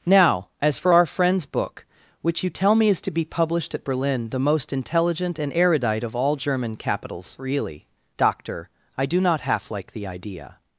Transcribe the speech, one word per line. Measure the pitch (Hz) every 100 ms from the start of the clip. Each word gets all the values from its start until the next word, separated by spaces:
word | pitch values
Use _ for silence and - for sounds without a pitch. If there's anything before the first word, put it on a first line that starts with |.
Now, | - 196 165 95 - _
as | 151 -
for | 180
our | 170 175
friend's | - 180 185 151
book, | 127 98 - - _ _ _
which | 170 170
you | 180
tell | - 196 220
me | 220
is | 196
to | -
be | 160 156
published | - 160 170 -
at | -
Berlin | - 127 139 127 113
the | 127
most | 139 151 -
intelligent | 135 127 170 170 165 180 165
and | 143
erudite | 165 180 156 120 110
of | 117 120
all | 139 147
German | 143 135 117 110
capitals | - 104 - 90 - -
really, | 131 139 104 76 _ _ _ -
Doctor, | 120 - - 90 82 _ _ -
I | 139
do | 175
not | 185 160
half | 131 107 -
like | 104 -
the | 110 98
idea! | 90 104 87 71 - _